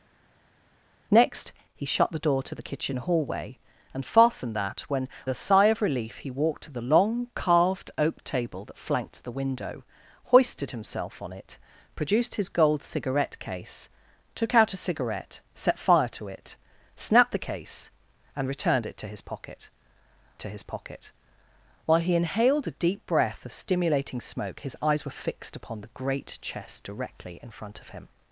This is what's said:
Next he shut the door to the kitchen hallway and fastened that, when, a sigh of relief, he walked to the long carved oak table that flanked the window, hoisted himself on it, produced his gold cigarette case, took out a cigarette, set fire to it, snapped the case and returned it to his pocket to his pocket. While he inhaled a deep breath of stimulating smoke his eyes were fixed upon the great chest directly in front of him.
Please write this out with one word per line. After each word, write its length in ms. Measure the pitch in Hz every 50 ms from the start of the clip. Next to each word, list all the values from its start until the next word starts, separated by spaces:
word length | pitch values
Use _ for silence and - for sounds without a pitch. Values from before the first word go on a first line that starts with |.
| _ _ _ _ _ _ _ _ _ _ _ _ _ _ _ _ _ _ _ _ _ _
Next 400 | 196 220 247 254 - - - - - _ _ _ _
he 120 | - 139
shut 260 | - - - 170 -
the 80 | - 151
door 220 | - 156 139 135 131
to 120 | - 147
the 60 | -
kitchen 360 | - - 139 - - - -
hallway 580 | 127 120 180 175 165 147 117 - 85 78 104 131 _ _ _ _ _ _ _ -
and 120 | 135 131
fastened 500 | - - 226 226 240 - - - 120 107
that, 280 | 107 101 98 - - -
when, 200 | - 147 131 131 - - - - 131
a 40 | 127
sigh 340 | - - - 196 190 202
of 140 | 214 220 -
relief, 360 | 220 180 139 127 113 110 -
he 140 | - - 139
walked 320 | 123 135 151 160 - - -
to 80 | -
the 100 | 139 123
long 460 | 117 127 151 170 196 220 233 240 247 - _
carved 540 | - - 185 170 170 175 185 190 - - - -
oak 240 | - 151 165 - - _
table 400 | - - 131 120 113 - 92 104
that 140 | - - -
flanked 440 | - - 147 127 117 - - - -
the 80 | 123
window, 520 | 117 135 135 135 131 120 101 92 92 95 - _ _ - - - - _ _
hoisted 460 | - - 262 254 - - - 143 -
himself 500 | - 117 107 - - 107 87 95 - -
on 100 | 101 90
it, 260 | 95 95 - - - - - _ - - _ _ _
produced 400 | - 156 143 196 233 240 - -
his 140 | - 190 -
gold 340 | - - 160 151 151 147 -
cigarette 560 | - - 151 - 135 127 143 135 - - -
case, 500 | - 110 95 92 90 - - - - - _ _ _ _ _ _ _ _ _
took 180 | - 226 220 -
out 200 | 233 220 - -
a 40 |
cigarette, 600 | 180 - - 165 - 131 117 104 98 - _ - - _ _ _
set 260 | - - 185 - -
fire 300 | - - 175 160 131 117
to 180 | - - 110
it, 300 | 98 95 - _ - - _ _ _ - - _ _ _
snapped 360 | - - - 208 240 240 -
the 60 | -
case 520 | - - - 107 90 76 - - - - - _ _ _ _ _ _ _ _ _
and 120 | 147 135
returned 380 | 131 139 - - 190 147 123 117
it 120 | 95 -
to 100 | - -
his 140 | 98 107 101
pocket 480 | - - 110 - - - - - - - _ _ _ _ _ _ _ _ _ _ _ _ _ -
to 100 | - 101
his 140 | 92 104 -
pocket. 480 | - - - _ - - - - - _ _ _ _ _ _ _ _ _ _ _ _ _ _ _
While 160 | - 160 170
he 140 | 165 180 175
inhaled 520 | 170 175 165 - 214 233 254 285 302 -
a 120 | 175 - _
deep 260 | - 170 196 - _
breath 400 | - 175 151 127 - - - -
of 80 | 120
stimulating 680 | - - - - 185 180 175 165 147 139 139 - - 123
smoke 400 | - - - 131 107 98 85 -
his 160 | - 135 - -
eyes 240 | 156 156 147 151 -
were 60 | 143
fixed 460 | - - - 160 - _ - - -
upon 240 | 123 - - 117 110
the 80 | 98 -
great 500 | _ - 131 135 135 139 - - - -
chest 440 | - - - 107 95 - - - _
directly 540 | - 101 110 123 - - - - 92 87 -
in 80 | - -
front 300 | - - 107 104 101 -
of 80 | - -
him. 180 | - 98 - - _ _ _ _